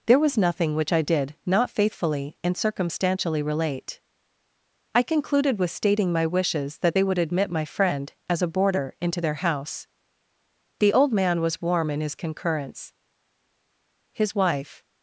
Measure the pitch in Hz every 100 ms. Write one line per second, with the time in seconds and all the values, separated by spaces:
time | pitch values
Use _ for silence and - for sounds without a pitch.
0 | - 269 302 226 180 - 160 151 156 165
1 | 156 160 139 - - 190 247 - 214 -
2 | 165 147 139 - 175 180 214 - 175 -
3 | 185 185 175 156 147 151 160 135 - -
4 | _ _ _ _ _ _ _ _ _ 240
5 | 247 320 285 285 277 208 175 - 208 202
6 | 185 165 165 180 185 156 139 - 175 185
7 | 196 175 160 175 196 165 156 - 190 143
8 | 139 _ - 165 170 185 196 185 135 -
9 | 175 170 165 147 185 143 147 - - _
10 | _ _ _ _ _ _ _ _ 208 247
11 | 285 214 185 170 165 - 170 175 156 147
12 | 151 - 160 156 175 156 139 - - _
13 | _ _ _ _ _ _ _ _ _ _
14 | _ - 214 202 185 143 135 - _ _